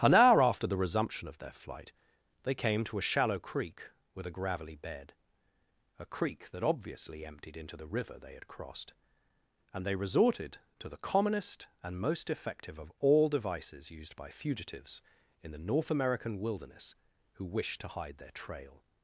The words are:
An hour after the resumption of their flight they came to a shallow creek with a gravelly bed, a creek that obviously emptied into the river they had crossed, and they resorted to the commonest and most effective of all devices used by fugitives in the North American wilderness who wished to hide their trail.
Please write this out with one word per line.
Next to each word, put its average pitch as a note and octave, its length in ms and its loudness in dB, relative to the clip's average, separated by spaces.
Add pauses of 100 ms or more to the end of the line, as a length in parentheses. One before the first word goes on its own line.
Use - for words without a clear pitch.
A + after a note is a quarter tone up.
An D3+ 120 10
hour A3+ 260 10
after A#2+ 240 4
the F#2 160 2
resumption F#2+ 460 0
of D#2 100 -10
their C#2+ 140 -12
flight - 400 -12 (500)
they C3+ 140 0
came A2 280 2
to G#2+ 140 -4
a F#2+ 100 0
shallow A#2 300 4
creek F#2 440 -4 (340)
with F#2 100 -6
a F2+ 60 -4
gravelly E2 440 -4
bed, D2+ 380 -10 (880)
a - 80 -8
creek - 420 -4
that F2+ 140 -4
obviously F2 600 -2
emptied D2+ 320 -12
into D#2+ 220 -10
the D#2 80 -10
river G#2+ 320 -4
they C#2 160 -16
had - 140 -18
crossed, - 460 -12 (800)
and F#2 140 -4
they G2 100 2
resorted G2 640 2 (220)
to - 100 -12
the - 160 -12
commonest G#3 600 0 (160)
and F2+ 180 -6
most D3+ 300 -2
effective G2 480 -6
of D#2 120 -12 (100)
all D3+ 280 8
devices F2+ 600 -4
used D#2 260 -12
by D2 140 -12
fugitives - 720 -8 (400)
in D#2+ 100 -10
the D2+ 60 -8
North A2 320 0
American B2+ 500 0
wilderness F#2 560 -6 (380)
who G2 100 -8
wished F#2 380 -4
to F2+ 60 -8
hide D2+ 280 -8
their C#2+ 160 -16
trail. C2+ 500 -12 (220)